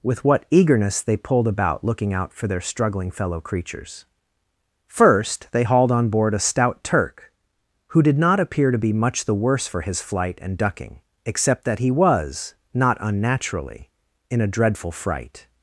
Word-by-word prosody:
With 130 Hz, +1 st, -3 dB
what 145 Hz, -1 st, +3 dB
eagerness 140 Hz, -, +4 dB
they 110 Hz, -, 0 dB
pulled 120 Hz, +1 st, 0 dB
about 100 Hz, -2 st, -1 dB
looking 105 Hz, -2 st, -2 dB
out 95 Hz, -1 st, -4 dB
for 115 Hz, -, -6 dB
their 95 Hz, -3 st, -4 dB
struggling 100 Hz, -3 st, -3 dB
fellow 90 Hz, -3 st, -5 dB
creatures! 90 Hz, +1 st, -9 dB, 0.8 s
First -, -, +4 dB
they 120 Hz, +1 st, +1 dB
hauled 125 Hz, +1 st, +4 dB
on 120 Hz, -1 st, +2 dB
board 110 Hz, 0 st, +1 dB
a 105 Hz, -, -1 dB
stout 120 Hz, +4 st, +1 dB
Turk, -, -, -1 dB, 0.5 s
who 165 Hz, -, +4 dB
did 150 Hz, -2 st, +4 dB
not 175 Hz, +5 st, +4 dB
appear 145 Hz, -6 st, +1 dB
to 120 Hz, -, +1 dB
be 110 Hz, -1 st, -1 dB
much 115 Hz, +3 st, -1 dB
the 110 Hz, -, 0 dB
worse 125 Hz, +5 st, 0 dB
for 90 Hz, -, -6 dB
his 95 Hz, 0 st, -4 dB
flight 90 Hz, -2 st, -5 dB
and 95 Hz, +1 st, -7 dB
ducking, 100 Hz, -2 st, -5 dB, 0.2 s
except -, -, 0 dB
that 105 Hz, -, -2 dB
he 130 Hz, +1 st, +1 dB
was, 130 Hz, -, +1 dB, 0.2 s
not 125 Hz, 0 st, +2 dB
unnaturally, 110 Hz, +5 st, -4 dB, 0.4 s
in 120 Hz, -1 st, -1 dB
a 110 Hz, -, +1 dB
dreadful 105 Hz, -5 st, -1 dB
fright. -, -, -8 dB
110 Hz, 175 wpm, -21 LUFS, 100-125 Hz, 0.8 s, eagerness